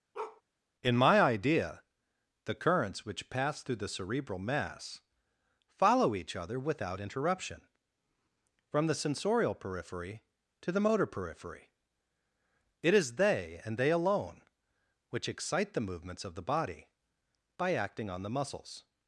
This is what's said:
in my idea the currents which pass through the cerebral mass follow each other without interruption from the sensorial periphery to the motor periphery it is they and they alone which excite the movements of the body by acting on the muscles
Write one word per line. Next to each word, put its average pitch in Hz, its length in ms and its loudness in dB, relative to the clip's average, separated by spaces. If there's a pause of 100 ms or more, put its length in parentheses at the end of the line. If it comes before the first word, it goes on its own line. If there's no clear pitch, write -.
(800)
in 123 160 4
my 165 240 8
idea 117 600 2 (600)
the 110 100 -4
currents 151 500 0
which - 260 -10
pass 135 320 -2
through 107 200 -4
the 98 60 -4
cerebral 104 500 -6
mass 98 640 -4 (640)
follow 202 480 4
each 87 220 -6
other 92 220 -4
without 101 420 -2
interruption 147 640 -4 (1040)
from 151 160 2
the 151 80 2
sensorial 165 600 0
periphery 92 680 -8 (380)
to - 100 -4
the 202 100 2
motor 208 260 4
periphery 85 640 -10 (1080)
it 175 140 4
is 127 220 2
they 101 480 0
and 110 120 -4
they 135 140 4
alone 170 520 0 (680)
which 120 180 -4
excite 175 440 -2
the 110 160 -2
movements 90 360 -8
of 87 120 -10
the 92 120 -6
body 135 420 -2 (680)
by 180 180 0
acting 107 340 -2
on 90 140 -6
the 101 80 -4
muscles - 540 -6 (240)